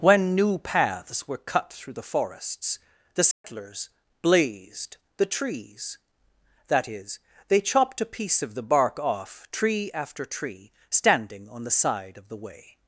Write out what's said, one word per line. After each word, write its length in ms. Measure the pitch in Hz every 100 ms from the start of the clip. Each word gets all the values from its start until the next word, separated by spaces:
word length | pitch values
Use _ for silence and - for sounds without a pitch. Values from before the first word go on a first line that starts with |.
When 320 | 170 202 185
new 240 | 185 208 185
paths 680 | - 185 120 92 - 123 -
were 100 | 131
cut 340 | - - -
through 220 | - -
the 80 | 131
forests, 800 | - 151 101 85 - - - - _ _ _
the 100 | -
settlers 680 | 170 - - 110 101 104 - _ _ _
"blazed" 720 | 165 180 135 101 95 - - - _ -
the 80 |
trees, 720 | 196 - 269 139 104 110 - - _ _ _ _ _ _ _
that 180 | 139 123
is, 320 | 104 98 - _ _ _
they 100 | 202
chopped 400 | 196 277 262 -
a 60 |
piece 360 | 226 - 208 -
of 140 | 123
the 80 | 107
bark 340 | 113 147 123 -
off 480 | 143 101 95 - -
tree 400 | - 220 214 208
after 300 | 160 143 -
tree 480 | 131 - 139 95 101 _ _
standing 600 | - 226 170 107 101 104
on 160 | 120
the 120 | 117 -
side 400 | 151 107 95 92
of 120 | 98
the 80 | 110
way. 400 | 104 82 - _